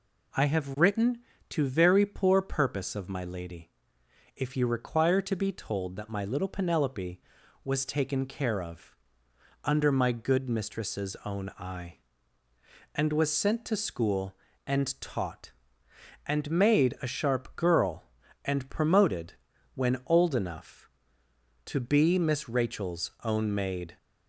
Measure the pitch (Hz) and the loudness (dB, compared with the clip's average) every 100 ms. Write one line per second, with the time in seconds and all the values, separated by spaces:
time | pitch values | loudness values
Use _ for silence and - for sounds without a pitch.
0 | _ _ _ - 143 156 139 139 180 202 | _ _ _ 0 2 0 -2 4 4 4
1 | 233 240 _ _ _ - 139 135 170 190 | 0 0 _ _ _ -2 0 4 6 6
2 | 202 - 185 190 190 - 135 101 - 104 | 2 2 4 4 2 0 0 -2 -6 -8
3 | 92 95 90 90 87 85 - _ _ _ | -6 -6 -4 -6 -8 -10 -16 _ _ _
4 | _ _ _ - 131 131 123 117 - 156 | _ _ _ -8 -6 0 0 0 -2 2
5 | 165 190 196 180 196 185 - 101 92 95 | 2 2 0 -2 -2 -4 -6 -4 -4 -8
6 | 104 107 98 135 190 196 180 165 135 131 | -6 -6 -4 -2 -4 -4 0 0 0 -2
7 | 90 90 _ _ _ _ 135 135 - 143 | -6 -8 _ _ _ _ -4 -4 -2 -2
8 | 135 131 131 - 135 104 85 82 - _ | -2 -2 -4 -2 -2 -2 -4 -10 -18 _
9 | _ _ _ _ _ _ - 151 147 135 | _ _ _ _ _ _ 0 2 4 4
10 | 123 120 123 131 131 113 104 - 107 - | 2 0 0 0 2 -2 -2 -6 -6 -4
11 | 98 - 107 101 98 - 92 92 87 - | -6 -6 -6 -4 -6 -8 -10 -8 -10 -16
12 | _ _ _ _ _ _ _ - - - | _ _ _ _ _ _ _ -20 -8 -2
13 | 151 151 151 - 202 233 - 214 - - | 0 2 0 2 0 0 -2 -4 -4 0
14 | 110 98 95 - _ _ - 139 135 - | 0 2 -2 -10 _ _ -2 -2 -2 -6
15 | - - 85 - - _ _ _ _ - | -8 -4 -4 -6 -20 _ _ _ _ -20
16 | - - - 151 143 170 208 208 127 - | -20 -14 -4 -4 0 2 4 4 2 0
17 | 123 - 147 131 131 - 170 160 95 80 | -8 -2 0 0 -4 -2 2 4 2 -4
18 | _ _ _ _ - 143 131 - 156 190 | _ _ _ _ -4 -4 -4 -2 4 4
19 | 180 90 82 - _ _ _ - 127 127 | 4 0 -8 -16 _ _ _ -2 0 0
20 | - 170 175 131 92 80 - - _ _ | 2 2 4 0 -2 -6 -14 -20 _ _
21 | _ _ _ _ _ _ - 139 123 147 | _ _ _ _ _ _ -6 -6 2 4
22 | 160 180 160 147 - 120 120 - 95 85 | 4 4 2 0 -2 -2 0 -2 -6 -4
23 | - _ 113 110 110 101 98 92 87 - | -8 _ -2 0 2 0 -2 -4 -6 -14
24 | _ _ | _ _